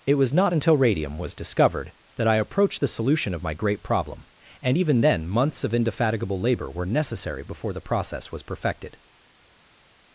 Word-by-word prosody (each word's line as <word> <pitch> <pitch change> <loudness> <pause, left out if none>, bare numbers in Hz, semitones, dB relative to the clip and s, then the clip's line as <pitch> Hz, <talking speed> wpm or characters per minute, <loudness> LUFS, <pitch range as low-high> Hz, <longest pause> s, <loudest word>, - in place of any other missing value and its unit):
It 140 - +3
was 135 -2 +2
not 180 +2 +3
until 160 -1 +4
radium 80 - 0
was 90 - -5
discovered - - +1 0.2
that 115 - 0
I 110 - +4
approached 195 - +1
the 140 - +2
solution 120 - +2
of 85 - -7
my 80 - -4
great 100 +5 -2
problem, - - -3 0.4
and 130 +5 +1
even 150 -9 +2
then 85 -7 +2
months 125 - +1
of 120 - -2
indefatigable 115 -4 -1
labor 120 +4 -1
were 90 +1 -6
necessary 145 +8 0
before - - -8
the - - -9
process - - -2
was - - -8
perfected. - - -7
115 Hz, 175 wpm, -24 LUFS, 100-145 Hz, 0.4 s, until